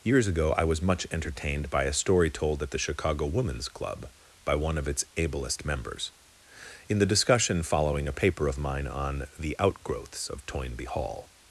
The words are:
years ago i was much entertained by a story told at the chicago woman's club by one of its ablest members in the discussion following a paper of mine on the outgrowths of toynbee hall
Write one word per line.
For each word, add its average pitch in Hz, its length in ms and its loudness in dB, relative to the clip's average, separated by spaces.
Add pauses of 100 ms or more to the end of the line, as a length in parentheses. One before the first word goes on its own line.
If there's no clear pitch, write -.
years 120 240 6
ago 82 300 2
i 85 60 4
was 82 180 2
much 90 300 2
entertained 73 580 -4
by 69 140 0
a 69 100 0
story 87 380 4
told 76 320 -2
at 71 80 -6
the - 80 -4
chicago 76 480 -2
woman's 76 400 -2
club - 400 -8 (360)
by 71 120 2
one 78 240 0
of 69 80 -2
its 71 180 -2 (100)
ablest 71 480 -2
members 71 480 -6 (760)
in 104 100 4
the 101 60 8
discussion 104 580 4
following 73 440 2
a 69 60 -4
paper 85 340 2
of 67 100 -2
mine 69 300 -2
on 69 400 -4 (100)
the 78 220 -4
outgrowths - 680 -2
of - 200 -10
toynbee 62 380 -6
hall - 440 -6 (220)